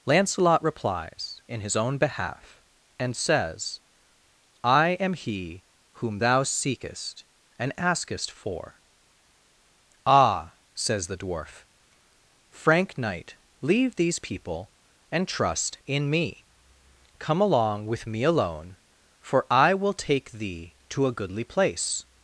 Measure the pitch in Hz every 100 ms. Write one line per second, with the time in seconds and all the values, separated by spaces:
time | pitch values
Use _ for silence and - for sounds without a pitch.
0 | - 160 196 - 175 160 156 - 107 90
1 | 80 - - - - 117 101 107 120 139
2 | 147 - 90 - - - _ _ _ -
3 | 127 120 - 147 85 - - - _ _
4 | _ _ _ _ _ _ 120 139 165 180
5 | 190 180 - 101 87 90 _ _ _ -
6 | 117 101 120 127 135 - 143 123 - -
7 | - - _ _ _ - 123 - 175 170
8 | - 92 - - 104 85 - _ _ _
9 | _ _ _ _ _ _ _ _ _ _
10 | - 139 123 92 85 _ _ - - 107
11 | 90 92 95 82 78 - _ _ _ _
12 | _ _ _ _ _ - - 160 190 -
13 | 113 87 - - _ _ 135 220 262 -
14 | 170 165 - 98 - 82 101 _ _ _
15 | _ 156 185 - 95 82 - - - 139
16 | 143 156 135 - _ _ _ _ _ _
17 | _ _ - 160 208 139 107 104 107 113
18 | 113 110 139 160 92 78 85 95 _ _
19 | _ _ - 131 - 127 156 190 202 196
20 | - 139 - 107 104 85 85 _ _ -
21 | 135 117 95 101 123 - 180 - - -
22 | - _